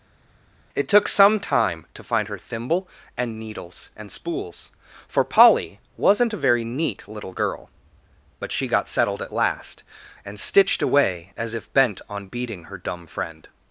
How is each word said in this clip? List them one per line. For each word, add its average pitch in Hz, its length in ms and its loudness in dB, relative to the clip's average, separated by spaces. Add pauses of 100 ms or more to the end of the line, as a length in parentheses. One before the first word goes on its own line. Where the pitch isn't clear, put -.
(720)
It 139 160 -2
took 202 200 4
some 208 320 6
time 98 540 0
to - 100 -14
find 107 240 -2
her 104 100 -8
thimble 127 500 -4 (300)
and 117 220 -4
needles 101 560 -10
and 107 160 -12
spools, 123 580 -6 (380)
for 135 160 2
Polly 110 560 4 (180)
wasn't 208 360 2
a 147 100 -4
very 120 200 4
neat 123 440 -4
little 101 240 -8
girl; 95 400 -4 (680)
but 101 140 -8
she 135 160 -4
got 107 200 2
settled 104 320 0
at - 140 -8
last, 107 500 -2 (440)
and 101 120 -8
stitched - 440 0
away 117 560 0
as 113 160 -4
if - 180 -8
bent 123 380 2
on 101 160 -6
beating 104 400 -8
her 95 140 -10
dumb 87 280 -8
friend. 82 400 -8 (240)